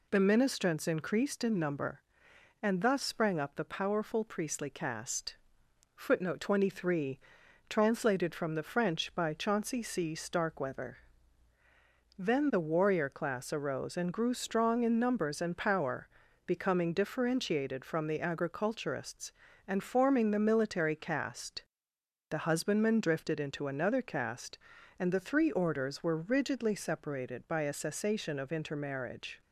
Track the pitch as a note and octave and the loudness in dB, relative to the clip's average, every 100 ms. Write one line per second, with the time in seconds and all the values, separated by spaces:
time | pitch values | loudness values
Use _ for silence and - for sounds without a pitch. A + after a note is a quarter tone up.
0 | _ G3+ G3 A3 C4 - F#3 D#3 - D#3+ | _ 4 6 6 4 2 0 0 0 -2
1 | - G#3+ C#4 - A#3 G3+ D3+ C#3+ C#3 C#3 | 0 0 0 0 0 2 0 -2 -4 -6
2 | _ _ - - - _ G#3 F#3 A#3 C4+ | _ _ -20 -20 -20 _ 0 2 2 2
3 | - - G#3+ E3+ C#3+ - D3+ - G3 G#3+ | -2 0 2 2 -2 -4 -8 -2 0 0
4 | G#3 A3+ A3 - D#3 - D3 - D3+ A2+ | 0 -4 -2 -4 -4 -4 -6 -4 -4 -4
5 | A2+ - - - _ _ _ _ _ - | -6 -6 -8 -16 _ _ _ _ _ -14
6 | - C4 F3+ C#3 - G3+ G3 - F3+ E3+ | 0 2 2 -4 0 2 2 0 0 0
7 | C#3 C3 - - - - _ - G#3+ A3+ | -2 -6 -14 -20 -20 -20 _ 2 4 4
8 | A#3 F#3 E3+ - E3 D#3 - A#3+ A3 E3 | 2 2 0 -2 -2 -2 -2 0 0 0
9 | - - E3 D#3 G#3+ G#3 G#3 B3 A3 - | -4 -2 -2 -2 0 0 0 -6 -4 -2
10 | D#3+ D#3+ - F3 D#3+ - C3+ C3 B2+ - | -2 -4 -4 -2 -2 -2 -6 -6 -10 -12
11 | - _ _ _ _ _ _ _ _ _ | -20 _ _ _ _ _ _ _ _ _
12 | _ - F#3+ B3+ D4 G#3 D#3 E3 G3+ F#3 | _ -6 0 2 4 2 2 4 4 4
13 | C#3 - D3 B2+ - D#3 C#3+ C3 C3+ F3 | 0 -2 -4 -4 -4 -4 -2 -4 -4 -2
14 | F3 G3 A#3+ B3 - A3+ A3+ A#3 A#3 A3+ | -2 0 0 0 0 2 2 2 2 2
15 | B3 B3+ D3 D3 E3+ F3 A3 F#3+ C3+ B2 | 2 0 -2 -2 -4 -2 0 2 0 -2
16 | - - _ _ - F3+ - F3+ E3+ F3 | -8 -20 _ _ -4 -2 2 2 2 0
17 | G3+ - B3 B3+ - D#3 C3+ C3 - D#3+ | 0 0 0 0 0 -2 0 -6 -4 -2
18 | D#3 D#3 E3 E3 E3+ - G#3+ A3 E3 B2 | 0 -2 -2 -2 -4 -2 -4 -2 -4 -6
19 | - - - _ - - - G3 - B3 | -8 -14 -16 _ -20 -20 -4 -4 2 4
20 | C4+ C4+ A3 G#3 G#3+ A3 G#3+ F#3 D#3 D#3 | 4 4 4 2 4 4 2 2 0 0
21 | - D3 A2 - - - _ _ _ _ | -2 -2 -2 -8 -14 -14 _ _ _ _
22 | _ _ _ D#3 E3 D#3+ - G#3 A3 A3+ | _ _ _ -4 0 0 2 2 4 4
23 | E3+ D#3+ - D3+ C#3+ - C#3+ C#3 F3+ C4 | 2 0 0 -2 -4 -4 -4 0 2 0
24 | - D3+ A#2 A#2 - - - - - _ | -2 -4 -2 -6 -12 -16 -20 -20 -20 _
25 | F3+ F#3 F#3 D4 D#4+ - E3+ C#3+ C3+ C#3 | 0 0 2 2 2 2 0 0 -2 -2
26 | E3+ D#3+ F3 C4+ C4+ C4+ A3 G3+ - D#3 | -2 -2 0 0 2 0 0 -2 -2 -4
27 | D#3 C#3 B2+ A#2+ - D#3+ D3 C#3+ D#3 - | -4 -6 -6 -8 -4 -2 0 -2 -6 -2
28 | G#3 G#3+ - C#3+ C3+ D#3+ D3+ D3+ C#3+ C3+ | -2 -2 -2 -4 -2 -4 -4 -4 -4 -4
29 | A#2+ - - - _ | -6 -8 -12 -14 _